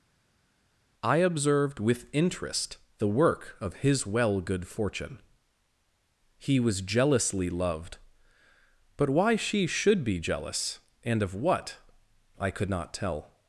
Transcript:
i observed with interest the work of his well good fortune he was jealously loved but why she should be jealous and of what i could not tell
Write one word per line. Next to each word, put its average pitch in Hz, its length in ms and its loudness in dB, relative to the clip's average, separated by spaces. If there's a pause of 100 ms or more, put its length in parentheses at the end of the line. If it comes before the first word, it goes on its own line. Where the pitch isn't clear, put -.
(1000)
i 123 160 2
observed 147 600 2
with 117 340 0
interest - 640 -2 (200)
the 107 100 2
work 123 520 2
of 95 160 -6
his 135 300 2
well 104 340 2
good 90 260 -4
fortune 98 540 -6 (1160)
he 139 200 0
was 113 220 2
jealously 101 720 2
loved 85 480 -4 (1000)
but 135 140 2
why 196 260 4
she 202 300 0
should 196 380 2
be 98 140 0
jealous 78 640 -4 (220)
and 113 200 0
of 92 120 -2
what 127 420 -2 (640)
i 98 120 -2
could 95 200 -4
not 90 240 -4
tell 80 420 -6 (140)